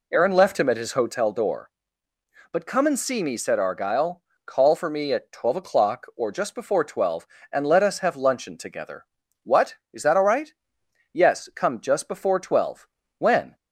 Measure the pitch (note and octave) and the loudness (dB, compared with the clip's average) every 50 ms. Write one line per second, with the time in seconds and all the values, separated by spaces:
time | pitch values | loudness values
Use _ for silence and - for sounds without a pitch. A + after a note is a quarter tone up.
0 | _ _ - D3 F3 G3 F#3+ F3+ F#3+ G3 - - D#3+ C3 A#2 A2+ A#2 A2 - C3+ | _ _ 0 2 2 4 6 4 4 4 4 0 0 0 0 -2 -4 -4 -2 -2
1 | A#2+ A2+ - C3 A2+ G#2+ G2+ A#2+ G#2+ F#2 D2 A1 - _ _ _ _ _ _ _ | -2 -2 -2 -2 -2 -2 0 0 -2 -2 -2 -4 -10 _ _ _ _ _ _ _
2 | _ _ _ _ _ _ _ - - _ - E3+ - - - B3+ C#4 D#4 C#4+ - | _ _ _ _ _ _ _ -20 -18 _ -8 -8 -6 -2 0 2 2 2 0 -2
3 | - - B3+ A#3 F3 C#3+ A#2+ G#2 - - A#2+ G#2 F#2+ F#2 F#2 F#2 G2 G2 A2 C3 | -4 -4 -4 -2 -2 -2 -4 -4 -2 -2 0 0 0 -2 -2 -4 -4 -2 0 0
4 | D#3 F3 F3+ _ _ _ _ _ _ - - - C3 D3 D#3+ - - D#3+ D3+ D3+ | -2 -2 -4 _ _ _ _ _ _ -6 0 4 4 4 4 2 -2 -6 -4 -4
5 | D3 C#3+ B2 G#2+ - _ - - - A#2 C3+ F#3 F#3 - - C3 G#2+ G2+ A#2 B2+ | -2 -2 -2 -4 -4 _ -16 -4 -2 -2 -2 -2 -6 -2 2 2 2 2 0 -6
6 | - - _ - A#2+ G#2 - - G3+ - _ B3 G#3+ - G#3 F3 C#3+ - - A#2 | -12 -20 _ -6 -6 -6 -4 -6 -8 -6 _ -14 -6 -2 -2 -2 -2 -2 -2 -2
7 | G2+ F2 D#2+ E2+ - _ _ - - _ - C#3+ C#3+ C#3+ D#3+ F#3+ G3+ G3+ F#3 - | -2 -2 -2 -6 -10 _ _ -20 -18 _ -6 -4 0 2 2 4 4 2 -2 -2
8 | F#3+ F3 D3 C#3 C3 C3 C3 A2+ - G#2+ E2 - - F#2+ - E2 D2+ - D2 - | -4 -4 -4 0 0 0 0 0 -8 -16 -16 -14 -16 -14 -12 -12 -12 -12 -14 -18
9 | _ _ _ _ _ _ _ _ _ - B2+ F3+ C4 - - _ _ _ - A2+ | _ _ _ _ _ _ _ _ _ 2 2 2 2 0 -6 _ _ _ -18 -2
10 | - D3 D#3+ F#3+ F#3+ G3+ A3+ C#4 D#4 - _ _ _ _ _ _ _ _ _ _ | 0 0 2 2 2 2 0 -2 -4 -10 _ _ _ _ _ _ _ _ _ _
11 | _ _ _ D3+ F3 D3 G2 - - - _ - F#3 E3 B2+ G2+ - - C#3 D#3 | _ _ _ 4 4 4 4 2 -10 -18 _ -2 -2 -2 -2 -4 -2 -2 -2 -2
12 | - _ F#3+ - - G3 F#3+ F#3 - - D#3+ A#2 F#2 C#2 - - - _ _ _ | -2 _ -12 -4 -2 -2 -2 -2 -2 0 0 0 0 0 -8 -14 -20 _ _ _
13 | _ _ _ _ D#3 G#3 A#3+ D3 C#2 C2 - _ _ _ | _ _ _ _ 0 2 2 2 0 -4 -20 _ _ _